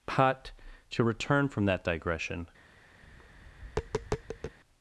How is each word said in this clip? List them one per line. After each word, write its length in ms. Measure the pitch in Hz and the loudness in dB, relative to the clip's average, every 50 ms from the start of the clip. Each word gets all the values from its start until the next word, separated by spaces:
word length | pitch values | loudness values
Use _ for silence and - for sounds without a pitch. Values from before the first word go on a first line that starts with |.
| _ | _
But, 460 | - - - 135 135 135 - - - - - - - - - _ _ | -2 2 4 4 4 4 0 -8 -18 -18 -16 -18 -18 -18 -20 _ _
to 140 | - - | 0 2
return 460 | 120 117 110 - - - 143 143 143 | 2 2 2 -2 0 2 4 4 4
from 180 | 135 - 113 101 | 2 2 2 2
that 180 | 101 92 87 - | 2 2 2 0
digression. 640 | 90 85 80 - 90 82 80 - - 90 87 85 - _ - - - - - - - - - - - - - - - - - - - - - - - - - - - - - - - - - - - - - - - - - _ _ _ _ | -2 -2 0 0 -2 -2 -2 -4 -6 -6 -8 -8 -12 _ -20 -20 -20 -20 -20 -20 -20 -20 -20 -20 -20 -20 -20 -20 -20 -20 -20 -20 -20 -20 -18 -18 -6 -6 -6 -6 -4 -6 -6 -2 -2 -4 -4 -4 -14 -12 -12 -12 -14 -14 -18 _ _ _ _